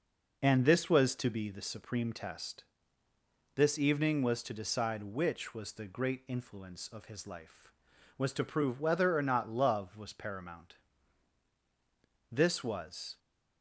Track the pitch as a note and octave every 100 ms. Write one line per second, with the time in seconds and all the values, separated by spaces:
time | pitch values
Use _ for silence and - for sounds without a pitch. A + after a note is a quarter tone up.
0 | _ _ _ _ C#3 C3 B2+ E3+ - D#3+
1 | B2+ - B2+ A2+ G#2+ G2 - G#2+ - B2
2 | A#2 G#2+ G2 E2 - - _ _ _ _
3 | _ _ _ _ _ - D3 D#3 C#3+ D3
4 | D#3 D3+ B2 A#2+ - A2 G#2 - A2+ A2
5 | G#2 A2+ E3 - - A2+ G#2 - G#2 G#2
6 | C3 B2+ - B2 - G2+ F#2 F2+ - A2
7 | - G#2 G2+ F2 D#2+ - - _ _ _
8 | - - C3+ - C3 D#3 C#3 B2+ D#3 E3+
9 | F#3 D#3+ C#3 B2 G#2+ A2+ C3+ G#2+ F#2 G#2+
10 | G2+ - A2 F#2+ F2+ E2+ E2+ - _ _
11 | _ _ _ _ _ _ _ _ _ _
12 | _ _ _ A#2 E3+ - B2 G2 D#2+ -
13 | - - _ _ _ _